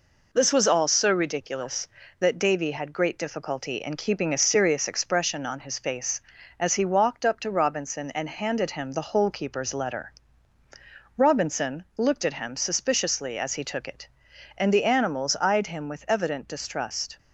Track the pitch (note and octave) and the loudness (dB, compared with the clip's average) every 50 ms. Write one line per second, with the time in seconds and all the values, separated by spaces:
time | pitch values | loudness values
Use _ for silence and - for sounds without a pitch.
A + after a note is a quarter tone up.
0 | _ _ _ _ _ _ _ A#3+ C4 - C#4 C4+ G#3+ - D#3+ E3+ D#3 D3 - - | _ _ _ _ _ _ _ 2 4 6 4 4 6 6 6 4 4 4 2 2
1 | - G#3 G3 F3+ E3 D3 D3+ C#3+ - - C#3 C3 B2 B2+ - - - _ _ - | 4 2 2 2 0 -2 -2 -6 -6 -6 -6 -6 -6 -6 -6 -8 -8 _ _ -20
2 | - - _ _ F3 F3+ E3 F3 F#3+ G3 F#3+ F3 E3 D3+ C#3+ D3 D3+ D3 D3 - | -20 -20 _ _ 2 2 2 4 2 2 4 2 0 -2 -2 -4 -8 -8 0 0
3 | F3 E3+ - - E3+ D#3 - D#3 C#3 D3+ C#3 C3 - D3 B2+ - - - - - | 0 0 0 -4 -8 -8 -8 -10 -6 -4 -6 -4 -4 -6 -6 -6 -6 -6 -8 -4
4 | - - G#3 G3 F3+ D#3+ D3 - - - - G#3+ G3 E3+ D3 C#3 - A#2+ G2 - | -2 -2 0 0 2 0 2 2 2 4 4 4 4 4 2 2 -2 -4 -4 -6
5 | - _ F#3 F3 E3+ - - D3 C#3 B2 B2+ C#3 C#3 C#3 C3+ - - C#3+ B2+ B2 | -2 _ 0 0 0 0 -4 -4 -6 -6 -8 -8 -8 -10 -10 -6 -4 -6 -6 -4
6 | B2 - G2+ - _ - - - - - - - F3 F3 - - G3 F3+ F#3 F#3+ | -6 -6 -6 -8 _ -18 -20 -20 -20 -20 -6 -4 -2 0 2 0 0 2 4 4
7 | G#3+ A#3+ - _ - A#3 A3 _ - G#3+ G3 F3+ D#3 D3 D3+ D3+ C#3+ C#3 - D3+ | 4 4 2 _ 0 0 0 _ -6 -2 2 2 2 2 2 -2 -8 -8 -8 -8
8 | C#3+ C#3+ - D3+ D#3+ D3+ - - G#3 A3 A3+ A3+ F#3+ E3+ - D3+ C#3 C3 C#3+ D#3+ | -8 -6 -4 -4 -6 -6 -6 -6 -4 -2 0 0 -2 -2 -2 -6 -6 -4 -4 -6
9 | D#3 - - G#3+ G#3 G3+ - - D3 C3+ - C3 C3 C3 - C#3 C3 B2+ B2 G#2 | -6 0 2 2 2 2 0 -4 -8 -6 -4 -6 -6 -4 -4 -4 -4 -4 -4 -6
10 | D#2+ - _ - _ _ _ _ _ _ _ _ _ _ - - - - - - | -10 -10 _ -20 _ _ _ _ _ _ _ _ _ _ -20 -20 -20 -20 -20 -20
11 | _ _ _ - B3+ D4 D#4 A#3+ F3 D#3 - - D3 C3 C3 D#3+ F3+ _ _ - | _ _ _ 4 6 6 6 4 2 0 0 -2 -4 -4 -4 -8 -12 _ _ 0
12 | A3+ C4+ C#4+ _ - D#3 C#3+ - A#2 A#2 B2+ - - - F3 - _ C4 C4 - | 2 2 2 _ -2 -4 -2 -4 -8 -8 -6 -6 -4 -2 -4 -2 _ 0 0 0
13 | - D#3+ - - D3 C3 A#2 F#2+ A#2 C3+ - - C#3 - - C3 - - - _ | 0 -2 -2 -4 -4 -6 -4 -4 -4 -4 -4 -6 -6 -6 -6 -6 -8 -8 -14 _
14 | - _ _ _ _ _ - - - - - - G3 G3+ G3 G3+ - G#3 B3+ C4 | -20 _ _ _ _ _ -20 -20 -20 -20 -4 0 2 4 4 4 4 4 2 4
15 | A#3 F#3 C#3+ C3 C3+ C3+ - - - F#3+ G#3 G#3+ G#3 F3 E3+ D#3 D3+ D3 D3 D3 | 2 2 0 -2 -2 -2 0 0 2 4 4 2 0 -2 -6 -8 -6 -6 -8 -8
16 | - - A3 G#3+ F#3 D3+ D3 C3+ - - D#3 C#3+ - - - D3+ B2 A2 - - | -2 -2 0 0 0 -2 -4 -6 -6 -10 -10 -10 -10 -8 -6 -6 -6 -4 -4 -8
17 | - - - _ _ _ | -8 -8 -10 _ _ _